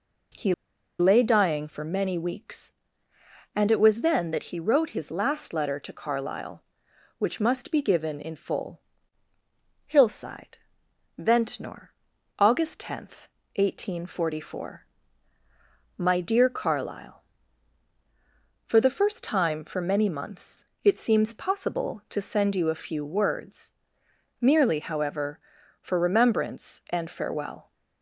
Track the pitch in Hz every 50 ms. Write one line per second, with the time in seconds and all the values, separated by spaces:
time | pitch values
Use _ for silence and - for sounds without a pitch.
0 | _ _ _ _ _ _ - - - 202 180 _ _ _ _ _ _ _ _ -
1 | 175 185 202 240 240 226 226 214 196 175 156 147 151 151 - - 151 156 175 196
2 | 196 190 185 170 160 175 170 214 _ - - - - - _ _ _ _ _ _
3 | _ _ _ _ _ - - - - _ _ 208 208 202 226 196 208 220 202 226
4 | 233 320 330 190 170 165 160 156 - - - 170 160 190 240 311 320 - - 208
5 | 151 - 160 180 208 254 302 - - - - 160 151 143 143 143 - - - -
6 | - 151 143 139 135 143 - - - - - 165 _ _ _ _ _ _ _ _
7 | _ _ _ _ 214 175 - - 202 226 262 254 - - - 302 277 - 180 156
8 | 151 156 147 - - 165 165 - _ - 160 - - - 160 _ _ _ _ _
9 | _ _ _ _ _ _ _ _ _ _ _ _ _ _ _ _ _ _ - 302
10 | 247 214 - - - - - - - _ - _ _ _ _ _ _ _ _ _
11 | _ _ _ - 165 - 233 240 226 220 - - - - - - - _ _ _
12 | _ _ _ _ _ _ _ - 202 214 247 294 330 - - - - - 143 117
13 | - - - - - _ _ _ _ _ _ - 196 196 - - - - 175 170
14 | 170 175 - - 165 165 156 156 151 - - - 165 - - 170 _ _ _ _
15 | _ _ _ _ _ _ _ _ _ _ _ _ _ _ _ _ _ _ _ -
16 | 170 180 180 180 175 - 220 240 254 254 254 - - 175 151 139 123 98 87 -
17 | - - - - _ _ _ _ _ _ _ _ _ _ _ _ _ _ _ _
18 | _ _ _ _ _ _ _ _ _ _ _ _ _ - - 220 214 262 - -
19 | 403 415 - - - - - 196 175 165 156 156 - - - 190 175 175 196 208
20 | 214 196 156 143 - - - - - - - - - _ _ _ _ 208 202 -
21 | - - 220 214 214 214 - - - 359 403 392 - - - - 78 - - 208
22 | _ _ - 208 190 - - 208 202 202 196 190 165 160 160 - - - 160 151
23 | 147 147 160 202 214 170 143 - - - - - - - _ _ _ _ _ _
24 | _ _ _ _ _ _ _ _ 240 254 302 320 285 220 160 147 - - 160 151
25 | 151 147 - 147 143 147 151 _ _ _ _ _ _ _ _ _ _ - 190 175
26 | 170 175 185 220 247 247 208 165 143 - 123 - - - - - _ - - 175
27 | 165 160 - - - - 156 151 143 - - - - _ _ _ _ _ _ _